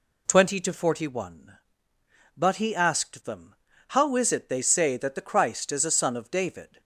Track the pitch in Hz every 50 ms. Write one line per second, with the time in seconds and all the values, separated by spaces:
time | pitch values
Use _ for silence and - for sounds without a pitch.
0 | _ _ _ _ _ - - 190 190 185 196 190 - 190 165 - - 165 151 -
1 | 160 147 123 120 101 90 85 76 - - - _ _ _ _ _ _ _ _ _
2 | _ _ _ _ _ _ _ 135 160 185 185 - 220 220 208 175 175 170 143 -
3 | - _ - - _ - 110 90 85 107 _ _ _ _ _ _ _ _ - 254
4 | 294 294 254 247 240 - 156 123 - _ 135 131 123 - - 180 165 143 127 120
5 | - 135 - - - - - 208 170 123 110 - - - 143 135 135 160 156 -
6 | 170 135 120 120 110 _ - 185 190 160 - 95 80 _ _ _ _